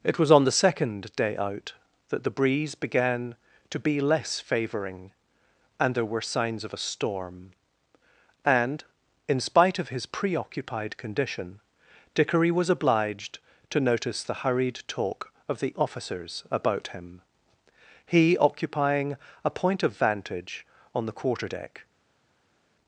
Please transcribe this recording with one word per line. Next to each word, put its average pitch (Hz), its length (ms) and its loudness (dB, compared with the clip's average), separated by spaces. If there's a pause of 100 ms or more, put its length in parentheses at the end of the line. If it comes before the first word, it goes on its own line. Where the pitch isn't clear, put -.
It 160 140 2
was 156 140 6
on 143 140 10
the 131 60 4
second 113 640 0
day 107 220 0
out 101 360 -4 (360)
that - 140 -4
the 123 80 0
breeze 135 420 0
began 123 640 -2 (340)
to - 80 -6
be 147 240 0
less 143 380 0
favouring, 101 720 -4 (680)
and 131 140 2
there 117 120 0
were 110 160 -2
signs 113 420 -2
of 107 100 -10
a 98 100 -8
storm; 92 720 -6 (880)
and, 131 400 2 (440)
in 135 120 2
spite 180 380 4
of 160 120 -6
his 127 180 -8
preoccupied 123 920 -6
condition, 104 600 -4 (560)
Dickory 165 340 4
was 170 180 2
obliged 110 680 0 (320)
to 160 100 0
notice 120 440 0
the - 180 -6
hurried 127 460 0
talk - 440 -4 (160)
of 135 120 -4
the 135 180 -2
officers 95 720 -4
about - 380 0
him, 87 340 -12 (840)
he 170 360 4
occupying 143 800 0 (280)
a 151 60 2
point 185 320 -2
of 127 120 0
vantage 101 680 -2 (300)
on 117 100 0
the 110 80 -6
quarter 120 340 -4
deck. - 400 -10 (1040)